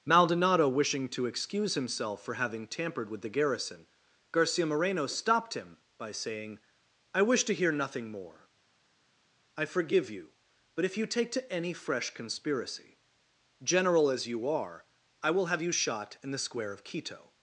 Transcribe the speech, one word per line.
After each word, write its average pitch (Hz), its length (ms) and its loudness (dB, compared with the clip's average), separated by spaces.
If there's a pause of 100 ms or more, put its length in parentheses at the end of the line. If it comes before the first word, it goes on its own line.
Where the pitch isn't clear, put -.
Maldonado 170 640 6
wishing 135 420 2
to 123 180 -2
excuse 202 480 -2
himself 113 480 -2
for 123 100 -6
having 113 320 -4
tampered 139 460 -6
with 107 100 -8
the 113 80 -6
garrison, 110 560 -2 (460)
Garcia 165 340 2
Moreno 156 400 0
stopped 226 480 0
him 90 240 -10 (220)
by 113 120 -8
saying:" 107 460 -6 (560)
I 185 80 4
wish 226 220 4
to 214 100 0
hear 170 180 2
nothing 135 380 -4
more. 95 400 -14 (1080)
I 156 100 -2
forgive 165 440 0
you; 107 220 -12 (420)
but 165 100 0
if 185 140 -2
you 220 80 0
take 233 240 -2
to 254 220 -4
any 175 220 -4
fresh 131 360 -4
conspiracy. - 880 -6 (640)
General 170 480 4
as 123 160 0
you 120 220 -2
are, 104 360 -4 (380)
I 151 80 2
will 185 160 2
have 165 160 0
you 175 100 -2
shot 110 520 -2
in 139 80 -8
the 135 80 -4
square 107 340 -4
of 98 120 -14
Quito." - 480 -10 (100)